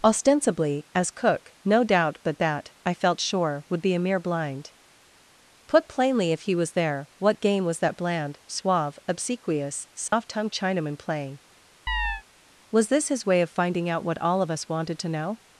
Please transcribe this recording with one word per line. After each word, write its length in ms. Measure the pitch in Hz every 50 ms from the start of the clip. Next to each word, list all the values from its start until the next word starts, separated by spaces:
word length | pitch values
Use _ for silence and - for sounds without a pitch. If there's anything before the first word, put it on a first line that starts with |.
| -
Ostensibly, 840 | 220 220 - - 269 285 294 - 233 175 156 160 147 143 147 - _ _
as 160 | 185 180 -
cook, 420 | - - - 220 156 - - - _ - -
no 200 | 196 208 233 247
doubt 340 | 214 202 175 165 151 147 - _
but 160 | 170 147 -
that, 320 | 175 160 151 143 - - - - _
I 120 | 180 175
felt 240 | - - 180 170 -
sure, 460 | - - - 190 170 156 143 143 - _
would 140 | 180 170 165
be 100 | 190 180
a 60 | 175
mere 200 | 180 185 196 185
blind. 540 | 170 175 170 165 160 143 135 135 143 - - _ _ _ _ _ _ _ _ _ _ _ _ _ _ _ _ _ _
Put 200 | - - 320 320
plainly, 440 | - - - 262 262 262 233 185 165
if 120 | 160 156 -
he 120 | - 185
was 160 | 170 170 160
there, 400 | - 180 170 156 143 139 147 - _ _
what 200 | 190 208 220 -
game 260 | - 202 202 196 185
was 140 | 170 165 -
that 180 | - 160 -
bland, 420 | - 175 175 175 165 151 143 147 - _
suave, 500 | - - - - 190 185 170 151 143 143 - _
obsequious, 800 | - 180 - - - 247 - - - 160 147 139 143 - - - - _
soft 360 | - - - 208 233 - -
tongued 200 | - 214 214 214
Chinaman 460 | - - 196 185 190 180 156 147 147
playing? 420 | - - - 160 151 139 135 139 139 _ - - - _ _ _ _ _ 960 932 906 855 855 855 831 - _ _ _ _ _ _ _ _ _
Was 180 | - 220 220 -
this 200 | 262 302 294 -
his 160 | 285 233 -
way 180 | 202 185 180 175
of 80 | 165
finding 360 | - - 175 180 175 175 170
out 160 | 175 165 165 -
what 160 | 170 165 -
all 220 | - 170 180 190
of 100 | 185 160
us 180 | 160 156 - -
wanted 280 | 160 160 165 156 165 -
to 100 | - 165
know? 320 | 160 151 156 180 220 - _ _ _